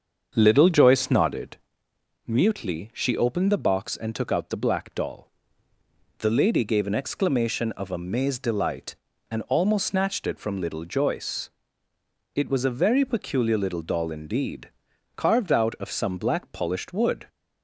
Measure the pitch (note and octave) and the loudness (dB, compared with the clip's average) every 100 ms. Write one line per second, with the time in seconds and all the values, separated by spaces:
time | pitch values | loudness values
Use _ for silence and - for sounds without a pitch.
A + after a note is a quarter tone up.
0 | _ _ _ - G#2+ A#2 F3+ D3+ B2+ C3 | _ _ _ 4 6 8 6 8 8 6
1 | - A#2 D#2 C2 B1+ - _ _ _ _ | 4 2 2 -2 -10 -16 _ _ _ _
2 | _ _ - A#2 G3+ G#3 G2 E2 G#2+ - | _ _ -2 2 2 0 -6 -6 -8 -6
3 | - E2 B2 F3 F#3+ G3 A2+ F#2+ - - | -4 0 0 0 0 0 0 0 -2 -6
4 | A2 A2 B2 F#2 - G#2+ A#2+ F2 - - | -6 -4 -2 -2 -2 -2 0 -2 -4 -6
5 | D2 - _ _ _ _ _ _ _ _ | -6 -6 _ _ _ _ _ _ _ _
6 | _ _ A2 A#2 F#3+ F3 A2 G#2+ G2+ G#2+ | _ _ 0 2 2 2 2 0 2 -2
7 | - - F#3 C3 A#2 - A#2 - F#2+ F2 | -4 -2 0 0 0 -2 -4 -4 -6 -6
8 | F2+ A#2 C3+ C3 A#2+ G#2 E2+ C2+ - - | -4 -2 -2 -2 -2 0 -2 -4 -12 -18
9 | _ _ _ A2 - C#3+ G3 G#3+ - F#3+ | _ _ _ -6 0 0 2 0 0 -2
10 | F#3+ - F2+ E2 - G2 E2+ D#2+ E2+ C3 | -2 -2 -6 -4 -6 -4 -4 -6 -4 -2
11 | C#3+ E2 - - - _ _ _ _ _ | 0 -2 -8 -10 -12 _ _ _ _ _
12 | _ _ _ - C3+ C3+ B2+ B2 F#3 C4 | _ _ _ -6 -2 0 0 0 2 2
13 | C4+ A3+ - C3+ A2+ A2 G2 E2+ E2 E2+ | 0 -2 -2 0 2 2 0 -4 -2 -2
14 | E2 D#2 D#2 A#2 B2 C#2 C2+ _ _ _ | -2 -6 -4 -4 -4 -8 -16 _ _ _
15 | _ - E3 A#3 F#3 C3 A2+ - G2 - | _ -2 2 2 2 2 2 -2 -8 -4
16 | G#2 F#2 G#2+ E3 - - E2+ F#2 - F#3 | -4 -2 -2 -2 -6 -6 -2 -2 -4 -2
17 | A3+ - - _ _ _ | -2 -2 -10 _ _ _